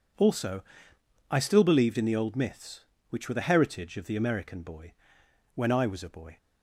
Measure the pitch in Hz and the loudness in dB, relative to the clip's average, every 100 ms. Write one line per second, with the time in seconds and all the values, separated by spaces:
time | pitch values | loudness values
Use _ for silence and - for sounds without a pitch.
0 | _ _ 208 - 98 95 - - - _ | _ _ 2 2 -6 -8 -12 -20 -20 _
1 | _ _ _ 139 135 202 180 151 117 113 | _ _ _ -2 4 4 6 4 4 2
2 | 113 110 110 123 127 - - - _ _ | 0 0 -2 -2 -4 -6 -20 -20 _ _
3 | _ 120 - 117 127 175 143 - 85 - | _ -10 -6 -6 2 4 4 -2 -10 -10
4 | 90 107 120 110 85 92 82 80 82 _ | -6 -2 -2 -2 -6 -12 -12 -14 -18 _
5 | _ _ _ _ _ - 117 123 123 92 | _ _ _ _ _ -4 0 2 0 -4
6 | 85 80 80 82 _ _ | -12 -14 -18 -20 _ _